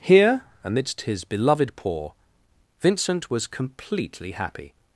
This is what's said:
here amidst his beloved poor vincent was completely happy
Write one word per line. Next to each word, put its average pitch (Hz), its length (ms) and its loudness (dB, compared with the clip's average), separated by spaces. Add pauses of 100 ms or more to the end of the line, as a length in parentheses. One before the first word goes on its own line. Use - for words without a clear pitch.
here 208 380 6 (220)
amidst 120 380 -4
his 101 240 -6
beloved 131 500 0
poor 78 400 -6 (640)
vincent 180 500 0
was 117 160 -2
completely - 840 -8
happy 76 420 -10 (220)